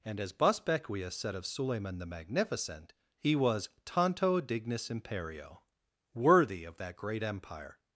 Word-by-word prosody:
And 110 -2 -7
as 100 -3 -4
Busbequius 115 - +1
said 105 -3 -4
of 95 -1 -8
Suleiman 110 -9 -3
the 90 - -8
Magnificent, 85 -1 -3 0.2
he 150 +1 +3
was 120 -9 +2 0.2
tanto 185 +1 +3
dignus 115 -2 -4
imperio, 90 -9 -8 0.5
worthy 135 - +6
of 85 0 -14
that 90 -1 -9
great 105 +4 -5
empire. 105 -3 -7
110 Hz, 135 wpm, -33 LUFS, 90-135 Hz, 0.5 s, worthy